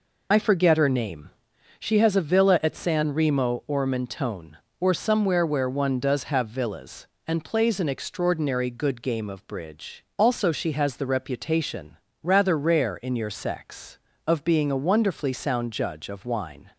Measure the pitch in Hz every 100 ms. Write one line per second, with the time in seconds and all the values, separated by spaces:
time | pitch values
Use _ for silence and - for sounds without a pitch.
0 | _ _ _ 214 - 180 170 160 143 131
1 | 110 78 73 _ _ _ _ _ - 214
2 | 220 185 147 185 196 175 160 - 175 156
3 | 151 143 156 143 123 123 - 143 135 127
4 | 123 - 127 95 80 78 _ _ 185 175
5 | - 214 202 180 165 147 127 135 139 127
6 | 139 143 - 139 113 123 117 85 65 -
7 | - _ - 165 - 220 226 202 160 135
8 | - - 175 160 147 127 127 120 143 120
9 | 131 113 107 98 - 101 80 78 - -
10 | _ - 226 240 185 151 165 147 143 -
11 | 131 131 - 123 - 160 - 95 76 -
12 | _ _ 160 196 190 156 151 165 117 87
13 | 131 123 107 - 117 82 - - - -
14 | _ _ - 165 170 160 147 135 147 220
15 | 208 - 139 127 151 123 120 - 107 78
16 | - 101 120 113 82 71 95